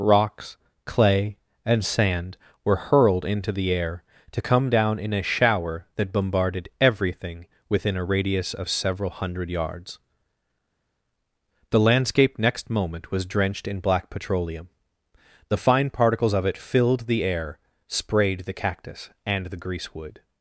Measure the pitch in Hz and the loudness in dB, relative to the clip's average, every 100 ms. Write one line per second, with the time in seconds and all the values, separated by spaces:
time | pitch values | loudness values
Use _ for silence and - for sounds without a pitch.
0 | 107 101 107 - - - _ _ - - | 6 4 4 -6 -20 -20 _ _ -4 4
1 | 104 98 101 - _ _ 107 117 101 - | 6 4 0 -8 _ _ 0 0 0 0
2 | 101 87 90 - _ _ - 95 - 143 | 2 0 -6 -14 _ _ 0 0 4 6
3 | 117 92 85 104 98 98 92 90 85 82 | 6 4 0 -2 -2 -2 0 0 -2 -6
4 | _ _ - - - 127 135 117 107 107 | _ _ -8 -8 2 2 4 2 2 0
5 | 107 101 92 - 120 101 85 82 - - | -2 -2 -2 2 2 2 -2 -8 -8 -6
6 | 98 104 95 95 92 90 - _ 135 107 | -2 0 0 0 0 -4 -12 _ 2 2
7 | 92 - 87 85 85 _ _ 101 107 95 | -4 -4 -12 -14 -18 _ _ 0 0 -2
8 | 90 98 95 95 90 - 92 - 95 92 | 0 0 0 -2 -4 -8 -6 -2 -2 -2
9 | 95 - 92 90 87 87 80 87 90 - | -6 -4 -6 -6 -6 -4 -4 -8 -16 -20
10 | _ _ _ _ _ _ _ _ _ _ | _ _ _ _ _ _ _ _ _ _
11 | _ _ _ _ _ _ _ 113 110 127 | _ _ _ _ _ _ _ 4 4 4
12 | 127 - 135 - 113 - - 107 87 85 | 2 4 2 2 -2 -2 -4 -2 -2 -6
13 | - 95 92 104 98 98 101 98 95 90 | -6 -6 -2 0 0 -2 -8 -4 0 0
14 | - 98 - 92 85 80 87 _ _ _ | -2 -12 -4 -2 -2 -8 -12 _ _ _
15 | _ _ _ _ _ 104 - 127 139 - | _ _ _ _ _ 0 2 2 0 2
16 | 117 113 113 98 92 - - 127 120 127 | 2 2 0 2 0 -4 -2 2 2 0
17 | 113 113 92 87 78 - _ _ _ - | -2 -2 0 -2 -6 -12 _ _ _ -10
18 | - 107 101 92 90 - 98 87 - - | 0 2 2 -2 -8 -4 -6 -6 -14 -16
19 | - _ - 98 90 87 92 90 - 80 | -20 _ -6 -4 -4 -8 -6 -8 -8 -12
20 | 78 - _ _ | -14 -16 _ _